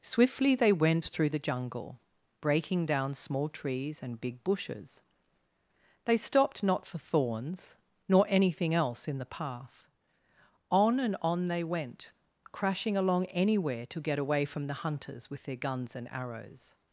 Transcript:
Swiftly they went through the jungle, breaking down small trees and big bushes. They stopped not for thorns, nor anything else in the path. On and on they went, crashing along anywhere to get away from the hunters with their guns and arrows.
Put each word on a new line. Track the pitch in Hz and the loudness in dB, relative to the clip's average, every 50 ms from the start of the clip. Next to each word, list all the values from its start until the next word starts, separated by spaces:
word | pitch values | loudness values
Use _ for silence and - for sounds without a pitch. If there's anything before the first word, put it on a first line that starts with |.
| - | -8
Swiftly | - - 233 240 254 - - 262 277 262 | -2 6 6 6 6 4 2 4 4 4
they | 247 240 214 202 | 6 6 4 6
went | 156 156 160 165 165 | 6 6 4 4 4
through | 160 - - - 160 147 | 0 -2 0 0 0 2
the | 147 147 | 0 0
jungle, | - - 135 127 127 123 - 120 - - 123 - _ _ _ _ _ _ _ _ | -2 -2 -2 -2 -4 -4 -6 -8 -8 -8 -14 -16 _ _ _ _ _ _ _ _
breaking | - 151 143 165 156 - 190 180 165 | 0 2 2 2 2 0 -2 0 0
down | 147 147 139 135 135 | 0 0 0 0 -2
small | 139 - - - 143 135 147 156 | -4 -6 -4 -4 -2 -2 -2 -4
trees | - - - 139 127 131 135 147 151 - | -6 -6 -4 -4 -4 -2 -4 -6 -8 -8
and | - 123 120 113 | -8 -8 -8 -6
big | - 127 120 123 _ | -6 -8 -8 -4 _
bushes. | 180 202 190 - - - 101 - - - - _ _ _ _ _ _ _ _ _ _ _ _ _ _ _ _ _ _ _ _ _ | -2 -2 -2 -2 -8 -8 -10 -10 -16 -18 -20 _ _ _ _ _ _ _ _ _ _ _ _ _ _ _ _ _ _ _ _ _
They | - 233 | 2 2
stopped | 220 - - - 277 269 - - - | 2 2 2 4 4 4 4 0 -2
not | - 196 185 - - | 0 0 0 0 -4
for | - - 160 | -10 -12 -12
thorns, | - - - 156 135 120 113 110 123 151 185 - - - - _ _ _ _ _ _ | -6 0 2 2 2 2 -2 -4 -6 -8 -10 -10 -12 -18 -20 _ _ _ _ _ _
nor | - 190 185 202 - | 4 6 6 6 6
anything | 196 190 196 185 156 - 180 160 | 4 4 4 4 2 0 -2 0
else | 165 170 156 123 120 - - - | 2 2 2 0 -2 -6 -6 -6
in | 139 135 | -6 -6
the | 127 | -6
path. | _ - - 165 139 123 120 131 - - - - _ _ _ _ _ _ _ _ _ _ _ _ _ _ _ _ _ | _ -8 -8 -6 -8 -8 -10 -14 -18 -20 -20 -20 _ _ _ _ _ _ _ _ _ _ _ _ _ _ _ _ _
On | 180 190 208 226 240 262 | 4 4 6 4 4 2
and | 262 226 190 - | 0 0 -2 0
on | - 165 170 175 180 175 | 0 0 0 0 0 0
they | 175 175 170 | 0 -2 -2
went, | 160 175 170 147 120 - - - - _ _ _ _ _ _ _ | -2 -2 -2 -4 -6 -10 -16 -20 -20 _ _ _ _ _ _ _
crashing | - - - - 190 185 - - 226 202 | -18 -6 0 0 0 0 0 -2 0 0
along | 196 190 190 180 180 185 | 2 2 4 2 2 0
anywhere | - - 175 185 214 220 208 170 147 123 117 120 | 0 0 2 2 4 4 2 2 0 -2 -4 -6
to | - - 170 | -8 -8 -6
get | 143 156 143 143 | -2 -2 -2 0
away | 143 139 147 143 147 | 0 0 2 0 0
from | 143 - 147 143 139 | -2 -4 -6 -6 -6
the | 143 - - | -6 -4 -4
hunters | 160 151 143 - - 135 120 - - | -4 -4 -4 -6 -10 -12 -12 -12 -12
with | 143 139 | -12 -10
their | - - 131 | -8 -8 -8
guns | 123 - 139 131 127 123 117 - | -4 -4 -4 -2 -4 -6 -6 -8
and | 127 117 - | -10 -10 -8
arrows. | - 131 127 123 117 110 107 107 - 131 - - _ _ _ _ | -8 -8 -6 -6 -8 -10 -12 -14 -16 -16 -18 -18 _ _ _ _